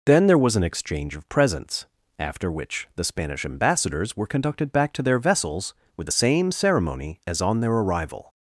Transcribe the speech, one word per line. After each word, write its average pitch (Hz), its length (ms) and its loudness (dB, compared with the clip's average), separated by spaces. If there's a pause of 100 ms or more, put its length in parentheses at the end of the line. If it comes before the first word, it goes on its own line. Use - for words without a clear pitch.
Then 156 180 6
there 185 120 8
was 123 180 4
an 98 80 4
exchange 73 520 -6
of 76 140 -16
presents, - 560 0 (320)
after 78 340 -4
which - 440 -8
the 87 80 -4
Spanish 73 420 -6
Ambassadors 78 720 -2
were 104 80 -2
conducted 143 460 -4
back 143 220 0
to 139 100 -4
their 127 160 2
vessels 95 560 -2 (200)
with 78 120 -8
the - 60 -6
same 165 420 2
ceremony 127 760 0
as 87 160 -4
on 110 200 2
their 117 100 0
arrival. 87 640 -2 (180)